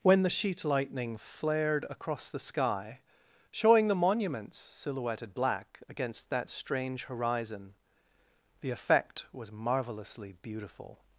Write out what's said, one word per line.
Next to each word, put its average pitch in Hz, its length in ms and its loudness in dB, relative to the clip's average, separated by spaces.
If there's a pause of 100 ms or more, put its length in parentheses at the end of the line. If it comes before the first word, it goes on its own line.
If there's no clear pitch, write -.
When 190 200 8
the 180 80 2
sheet - 340 -2
lightning 135 540 0
flared 156 680 0
across - 440 -6
the - 80 -6
sky 113 600 -2 (500)
showing 220 360 8
the 208 80 4
monuments 180 640 0
silhouetted 120 760 -6
black 120 560 -2
against 120 400 -6
that 127 180 -2
strange 131 580 -4
horizon 117 680 -2 (880)
the 139 80 -4
effect - 640 2
was 110 180 -12
marvelously 110 920 -4
beautiful. 107 580 -10 (180)